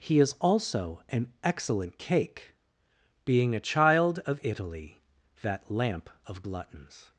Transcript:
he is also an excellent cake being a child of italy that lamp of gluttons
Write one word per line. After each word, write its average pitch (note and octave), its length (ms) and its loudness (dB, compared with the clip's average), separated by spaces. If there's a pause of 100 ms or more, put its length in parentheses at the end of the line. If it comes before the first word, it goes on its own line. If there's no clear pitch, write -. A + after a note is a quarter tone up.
he D#3 160 4
is C3+ 220 4
also B2 680 0
an B2 180 -2 (160)
excellent G#2 560 -4
cake - 580 -4 (720)
being B2 280 4
a G#2+ 60 -2
child E3 680 4
of C#3+ 180 -2
italy E2 580 -8 (420)
that G2 260 -4
lamp G#2+ 400 -2 (180)
of F#2+ 160 -12
gluttons F2+ 760 -12